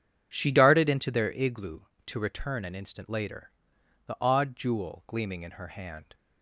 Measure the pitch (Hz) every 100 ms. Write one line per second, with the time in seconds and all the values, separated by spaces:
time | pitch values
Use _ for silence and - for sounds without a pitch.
0 | _ _ _ - 143 135 135 151 151 139
1 | - 120 107 - 131 113 95 78 _ _
2 | - 113 104 - 143 131 92 95 98 -
3 | 95 110 101 - - _ _ _ _ _
4 | - 113 123 135 139 123 127 113 87 -
5 | - 113 104 90 85 - 87 - 90 80
6 | - - _ _